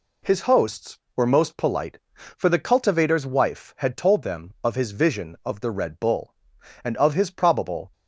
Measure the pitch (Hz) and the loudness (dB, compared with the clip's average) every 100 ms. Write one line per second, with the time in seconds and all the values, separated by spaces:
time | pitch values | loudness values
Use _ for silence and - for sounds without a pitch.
0 | _ _ - 190 - 254 110 - - - | _ _ -2 0 4 4 2 -4 -18 -20
1 | _ - 120 139 165 - 147 82 80 - | _ -2 4 4 2 -2 -2 -2 -6 -12
2 | _ _ - _ 180 160 - 262 214 165 | _ _ -20 _ 0 0 2 2 2 2
3 | 160 160 135 135 104 - - _ 135 - | 2 0 0 0 0 -2 -18 _ -4 0
4 | 185 180 107 82 87 - 120 113 117 101 | 2 2 0 -8 -12 -6 -4 -2 -6 0
5 | 160 104 82 - 123 101 120 98 85 80 | 0 0 -10 -10 -10 -6 -6 -4 -6 -2
6 | 113 95 - _ _ _ - - 123 117 | -2 -2 -4 _ _ _ -20 -10 -8 0
7 | 147 147 196 - 175 123 95 85 - _ | 0 2 -4 0 0 0 -4 -8 -10 _